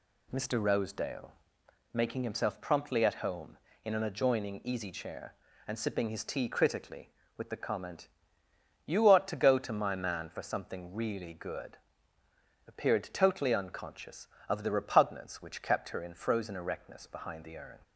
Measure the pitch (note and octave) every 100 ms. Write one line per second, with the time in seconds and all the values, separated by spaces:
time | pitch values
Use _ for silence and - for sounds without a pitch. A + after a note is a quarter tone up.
0 | _ _ _ C3 - A#2+ G#2 G2+ F#2+ -
1 | C#2+ G#1+ - - _ _ _ _ _ A2+
2 | A#2 C3 A#2+ - A2 - - D3 - B2
3 | A2 - G#2 F2+ D#2+ - _ _ G#2+ A2
4 | A2 G2 B2+ A#2 G2+ G2 B2 B2 G#2 -
5 | F#2 C#2+ - _ _ _ - G#2+ - B2+
6 | A2+ A2 - C#3+ A#2+ - D#3 G2+ - C#2+
7 | - _ _ - A2+ G#2+ - G2+ F2+ E2+
8 | - _ _ _ _ _ _ _ - F#3
9 | A3 F#3 - C3+ C#3 C3 C3 G#2+ G2+ F#2+
10 | F#2 E2+ D#2+ - - G#2 F2+ F#2 F2+ G2+
11 | A2+ G2+ E2+ E2 F#2+ D2+ A#1+ - _ _
12 | _ _ _ _ _ _ - - C#3 A2
13 | - - F#3+ F#3 C3+ A2 F#2+ - D#2+ -
14 | - - - - - G#2+ G#2 G#2 G2+ E3
15 | C#3 C#2 - - E2+ - - A2 - G2
16 | F2 E2+ - A#2 G#2 F#2+ F2+ E2 - -
17 | - - - D#2+ D#2+ D#2+ F#2+ G2+ -